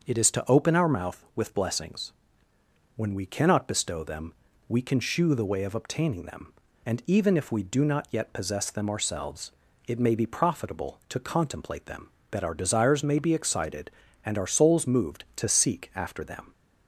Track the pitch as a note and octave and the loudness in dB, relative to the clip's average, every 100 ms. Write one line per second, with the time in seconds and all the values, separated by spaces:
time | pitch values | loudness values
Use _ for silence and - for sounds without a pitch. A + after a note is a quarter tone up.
0 | - A#2 A2 C3 - C#3 E3 E3 E3+ A2 | -2 2 2 2 6 6 6 4 4 2
1 | F2+ - _ - G#2+ - F2+ - D#2+ - | -2 -6 _ -6 -2 -2 -2 -2 -6 -12
2 | - _ _ _ _ _ _ _ _ - | -14 _ _ _ _ _ _ _ _ -6
3 | G#2+ G2 F#2+ - D#3 D#3 - - - E2 | -4 -4 -8 2 4 4 2 -4 -4 -6
4 | D#2+ D#2 E2 _ _ _ _ A#2 B2+ C3 | -6 -8 -10 _ _ _ _ -2 2 -2
5 | - - E3+ B2+ G2 G2 G2 A2+ - - | 0 0 2 2 0 -2 -2 -6 -6 -4
6 | D#3+ F2+ - - - _ _ _ - A#2+ | -2 -4 -10 -14 -18 _ _ _ -4 -4
7 | - G3+ G3+ E3+ - A2 F#2 C3 D3 D3 | 2 4 4 2 0 -4 0 2 2 0
8 | - A2+ - - F#2+ G2+ - - G#2 G#2 | -2 -4 -4 -6 -4 -4 -4 -4 -4 -2
9 | - E2+ - - - _ _ _ - A#2 | -4 -4 -8 -10 -16 _ _ _ -6 2
10 | A#2+ A2+ A2+ - F3 - - D#2+ C#2 - | 2 2 -2 2 0 0 -10 -8 -8 -10
11 | _ B2+ - E3 D3+ - - - - - | _ -8 -2 0 0 -4 -8 -10 -8 -14
12 | - _ _ G#2 F2 D#2+ F2+ A2+ A#2+ D3 | -14 _ _ -4 -4 -2 0 4 4 4
13 | D3 D3 E3 D#3+ - G2 D#2+ D2+ - - | 2 0 0 0 -2 -2 -4 -6 -14 -20
14 | _ _ G#2+ G#2 F#2 - D#3 E3 B2+ B2 | _ _ -6 -4 -2 6 6 6 2 2
15 | E2 - - - A2 - C#3 G2 - F#2+ | 0 -6 -16 -6 0 2 2 -2 -8 -8
16 | F2+ - - F2 - _ _ _ | -8 -8 -10 -12 -16 _ _ _